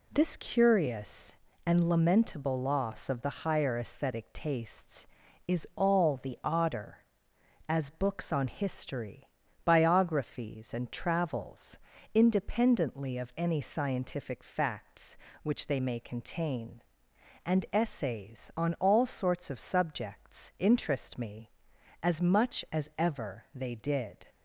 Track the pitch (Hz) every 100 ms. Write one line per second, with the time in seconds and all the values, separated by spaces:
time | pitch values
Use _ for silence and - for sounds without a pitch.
0 | _ 240 320 - - 240 233 214 139 110
1 | - - - - _ _ - 175 170 170
2 | 165 202 226 151 139 131 131 143 117 -
3 | - 123 139 - 160 156 143 120 120 -
4 | 139 117 - - 156 131 113 - - -
5 | - _ - _ - 180 - - 196 196
6 | 165 135 135 123 143 165 165 117 104 -
7 | _ _ _ _ _ _ - 165 147 -
8 | 196 - - 151 135 - 196 - - 131
9 | 107 92 - _ _ _ - 165 160 180
10 | 175 156 - - 110 110 110 120 123 -
11 | 175 170 175 117 - - - - - -
12 | - 220 233 214 - - 247 233 151 135
13 | 135 123 123 - 175 160 - - 143 127
14 | 127 147 - 127 - - 139 104 _ -
15 | - - - - 151 - - 139 127 120
16 | - 120 - - 160 127 113 - _ _
17 | _ _ - - - 185 - 202 233 -
18 | 139 113 101 113 - - 165 165 190 214
19 | 247 - 180 175 - 123 - 180 170 -
20 | 104 - _ - - _ 190 240 - 135
21 | - - 113 104 110 _ _ _ - -
22 | 175 160 175 196 247 - - 156 147 -
23 | 170 139 107 104 _ 127 127 117 143 143
24 | 107 - - _